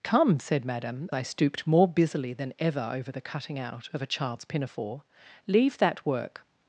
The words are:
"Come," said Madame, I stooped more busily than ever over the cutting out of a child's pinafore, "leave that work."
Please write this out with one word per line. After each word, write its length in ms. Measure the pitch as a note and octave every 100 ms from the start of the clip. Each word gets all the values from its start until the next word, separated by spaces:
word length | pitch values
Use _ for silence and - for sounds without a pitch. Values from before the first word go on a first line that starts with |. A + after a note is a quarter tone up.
"Come," 360 | - A#3+ D#4 C#3+
said 260 | - D3
Madame, 440 | B2 A#2+ A#2+ B2+ E3
I 80 | C3+
stooped 460 | - - C#3+ - -
more 200 | D#3+ F#3
busily 460 | E3+ D#3+ D3+ B2+
than 220 | B2 C3+ -
ever 320 | E3 C#3+ A2+
over 200 | B2+ C3
the 80 | C3+
cutting 380 | - D3+ - C#3
out 320 | B2 A#2 -
of 80 | C#3+
a 60 | C3+
child's 400 | - C3 A#2 -
pinafore, 560 | D#3 C3 - G#2+ C3+ _ _ - - -
"leave 300 | G3+ C4 -
that 300 | F3+ - D3+
work." 400 | B2 - - _ _